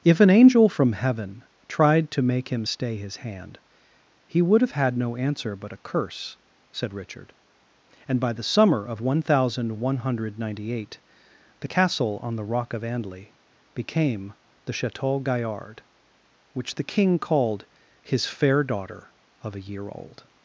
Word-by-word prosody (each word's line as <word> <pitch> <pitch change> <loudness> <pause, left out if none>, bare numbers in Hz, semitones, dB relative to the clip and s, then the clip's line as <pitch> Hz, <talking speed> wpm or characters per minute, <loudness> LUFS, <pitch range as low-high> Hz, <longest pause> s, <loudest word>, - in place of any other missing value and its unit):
"If 170 -1 +6
an 205 -3 +9
angel 235 +1 +10
from 140 - +2
heaven 115 -1 -4 0.2
tried 155 0 +4
to 140 - 0
make 125 +1 0
him 120 -4 -4
stay 115 +1 -3
his 100 -1 -10
hand, 100 -7 -13 0.7
he 170 - 0
would 205 +6 +5
have 250 - +2
had 130 -3 0
no 120 -1 -3
answer 130 -5 -4
but - - -13
a - - -13
curse," - - -6 0.3
said - - -6
Richard, 100 -2 -13 0.7
and 130 -2 -1
by 125 -2 0
the 115 0 -8
summer 165 - +4
of 115 -2 -9
one 135 +6 0
thousand 125 -7 0
one 135 +2 -1
hundred 115 -4 -5
ninety 110 0 -7
eight 110 -4 -8 0.6
the - - -9
castle 150 - 0
on 120 -1 -5
the 110 - -6
rock 120 +2 -4
of 115 0 -6
Andely 105 -5 -8 0.4
became 120 -7 -3 0.3
the" - - -6
Chateau 135 0 -3
Gaillard," 115 -5 -5 0.7
which 125 -1 -7
the 150 - -5
king 185 +2 +2
called 125 -12 -1 0.4
his - - -1
fair 145 0 +2
daughter 100 -9 -8 0.3
of 105 -2 -10
a 100 - -10
year 100 +1 -11
old. - - -16
120 Hz, 165 wpm, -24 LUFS, 110-145 Hz, 0.7 s, angel